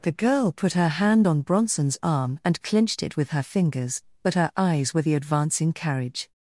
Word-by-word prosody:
The 170 - 0
girl 235 - +1
put 185 +2 -2
her 175 -1 +3
hand 205 +6 +4
on 155 -5 +2
Bronson's 175 - +1
arm 135 -3 -1
and 175 -1 0
clinched 215 0 +1
it - - -7
with 150 0 -2
her 145 -3 -1
fingers, 130 -6 -2 0.2
but 185 -2 +1
her 170 -3 +2
eyes 165 -9 +1
were 160 - +2
the 155 0 0
advancing 150 +2 0
carriage. 135 -6 -5
160 Hz, 195 wpm, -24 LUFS, 145-190 Hz, 0.2 s, hand